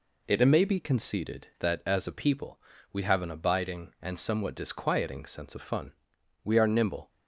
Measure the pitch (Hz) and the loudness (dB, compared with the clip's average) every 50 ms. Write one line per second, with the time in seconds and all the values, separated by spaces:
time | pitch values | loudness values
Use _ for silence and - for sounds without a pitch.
0 | _ _ _ _ _ - 101 101 123 135 143 165 196 190 196 180 _ - 135 110 | _ _ _ _ _ 0 2 4 6 6 8 6 6 4 0 -2 _ 0 0 2
1 | - - - 95 80 - 64 69 - - _ _ - 85 85 82 - 95 98 98 | 2 0 -2 -2 -4 -4 -8 -10 -12 -18 _ _ 0 0 0 0 0 0 0 0
2 | - 90 - - - 147 139 139 - - - _ _ - - - - _ - 98 | 0 -4 -6 0 0 0 0 0 -4 -12 -12 _ _ -20 -20 -20 -20 _ -6 -4
3 | 92 98 98 95 90 85 82 82 82 90 90 95 92 90 87 87 85 82 _ _ | 2 2 2 2 2 -4 -6 -2 0 0 2 2 0 -4 -6 -8 -10 -14 _ _
4 | - 92 92 - - - 107 110 101 87 71 80 80 - - - - 151 180 147 | -8 -6 -4 -2 -2 0 0 0 -2 -2 -4 -4 -6 -6 -6 -4 -2 -2 0 0
5 | 87 80 69 69 73 - - - 73 - - 80 - - 120 95 71 69 _ _ | -2 -4 -6 -10 -8 -8 -8 -8 -8 -10 -12 -12 -6 -4 -4 -4 -4 -8 _ _
6 | _ _ _ _ _ _ _ _ _ 107 110 113 110 107 107 117 113 98 76 - | _ _ _ _ _ _ _ _ _ 2 4 4 4 4 4 2 2 0 -2 -6
7 | - _ _ _ _ | -12 _ _ _ _